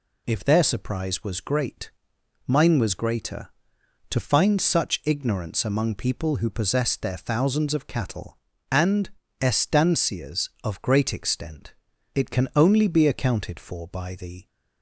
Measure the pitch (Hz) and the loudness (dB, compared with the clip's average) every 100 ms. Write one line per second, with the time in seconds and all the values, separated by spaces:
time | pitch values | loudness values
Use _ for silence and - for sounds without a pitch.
0 | _ _ - 110 - 160 - 113 - 98 | _ _ -4 -2 4 4 4 -2 -4 -6
1 | 95 92 101 87 - 147 135 _ - _ | -4 -6 -6 -8 -4 -2 -2 _ -18 _
2 | _ _ _ _ - 135 170 156 113 - | _ _ _ _ 0 4 6 4 2 0
3 | 113 117 - 82 - _ _ _ _ _ | -2 -2 -6 -10 -12 _ _ _ _ _
4 | _ 117 - 143 202 202 - 170 - - | _ -4 2 2 4 2 0 0 0 -4
5 | - 147 127 98 85 - 110 104 113 107 | -2 -2 0 -2 -4 -4 -2 0 -2 -2
6 | 123 127 160 123 110 - 104 127 120 - | -4 -2 -2 0 -2 -2 0 0 -2 -4
7 | 101 92 - 113 135 139 147 143 - 120 | -6 -6 -4 -2 0 0 -2 -4 -4 -6
8 | 90 87 - _ _ _ _ 135 175 208 | -6 -8 -12 _ _ _ _ 0 2 0
9 | 196 - _ _ 131 - - 147 165 165 | -2 -10 _ _ 0 0 2 2 4 2
10 | - 90 69 85 - _ 107 98 - 139 | -2 -6 -8 -8 -8 _ -6 -4 2 2
11 | 139 - - - 78 76 - _ _ _ | 2 -4 -6 -6 -8 -14 -20 _ _ _
12 | _ - - - 135 - 175 214 214 160 | _ -4 0 0 2 4 6 6 4 4
13 | 151 - 131 110 - 85 - 87 85 92 | 2 2 0 0 -4 -12 -10 -12 -8 -8
14 | 90 90 90 90 - _ _ _ | -8 -8 -10 -12 -18 _ _ _